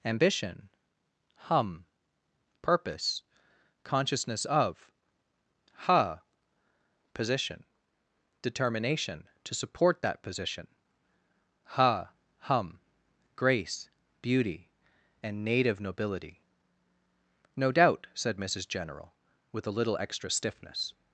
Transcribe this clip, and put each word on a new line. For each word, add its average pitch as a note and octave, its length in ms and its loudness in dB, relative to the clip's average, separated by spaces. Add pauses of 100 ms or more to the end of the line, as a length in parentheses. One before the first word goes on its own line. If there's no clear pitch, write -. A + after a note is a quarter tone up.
Ambition A2+ 640 0 (680)
hum G2+ 500 0 (760)
purpose, - 580 0 (640)
consciousness C3+ 640 -2
of C3 440 0 (880)
ha G#2+ 460 2 (920)
position, - 520 -4 (760)
determination A#2+ 840 -2 (180)
to - 100 -8
support - 480 0
that - 220 -2
position F2+ 460 -8 (960)
ha, A#2+ 460 2 (300)
hum G#2 380 -2 (580)
grace, B2+ 540 0 (320)
beauty, A2 480 0 (520)
and G#2 220 -6
native A2+ 380 2
nobility.' F#2+ 580 -6 (1160)
'No C3+ 140 2
doubt,' D3 440 4
said G#2+ 240 -2
Missus F#2+ 260 -6
General D#2+ 480 -8 (400)
(with A2 140 -6
a G2+ 100 -4
little A2+ 220 0
extra - 320 -6
stiffness). - 640 -6 (200)